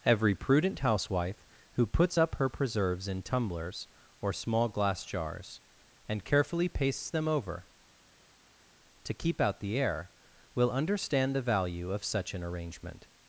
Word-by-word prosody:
Every 110 -4 +6
prudent 150 - +3
housewife 95 -6 0 0.3
who 120 - +4
puts 170 - +2
up 165 -1 +4
her 135 -1 +2
preserves 100 -8 -1
in 95 -1 -3
tumblers, 90 -7 -3 0.3
or - - 0
small 115 +1 +1
glass 100 -4 0
jars, - - -6 0.5
and 105 -2 -4
carefully 170 +5 +3
pastes 135 -5 -1
them 155 -1 0
over, 95 - -1 1.4
to - - -4
keep 170 +1 -1
out 100 -2 +2
the 105 +4 -2
air, 95 - -1 0.4
will 125 0 +3
understand 135 -2 +1
the 135 - +1
value 90 -6 0
of 100 0 -3
such 100 -3 -1
an 90 -2 -5
arrangement. 85 0 -9
110 Hz, 145 wpm, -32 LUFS, 95-135 Hz, 1.4 s, Every